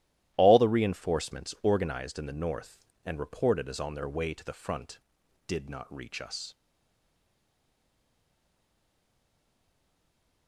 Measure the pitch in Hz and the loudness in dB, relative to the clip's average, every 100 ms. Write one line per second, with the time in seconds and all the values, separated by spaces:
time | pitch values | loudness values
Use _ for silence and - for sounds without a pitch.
0 | _ _ _ - 95 117 113 113 107 90 | _ _ _ 6 10 10 8 4 2 0
1 | - 80 - 67 - - 107 101 87 65 | -2 -2 -2 -10 -12 -2 2 2 0 -4
2 | 65 - 71 73 82 64 - - _ _ | -8 -8 -8 -4 -4 -4 -10 -20 _ _
3 | 85 78 73 - 127 95 67 67 73 73 | -10 -8 -8 0 0 0 -2 -6 -6 -6
4 | 71 73 80 76 - - - 73 71 - | -6 -4 -4 -6 -12 -12 -8 -8 -8 -20
5 | _ _ _ _ - 85 69 69 - 69 | _ _ _ _ -8 -8 -6 -14 -12 -14
6 | 58 - 62 - - - _ _ _ _ | -12 -12 -12 -12 -14 -18 _ _ _ _
7 | _ _ _ _ _ _ _ _ _ _ | _ _ _ _ _ _ _ _ _ _
8 | _ _ _ _ _ _ _ _ _ _ | _ _ _ _ _ _ _ _ _ _
9 | _ _ _ _ _ _ _ _ _ _ | _ _ _ _ _ _ _ _ _ _
10 | _ _ _ _ | _ _ _ _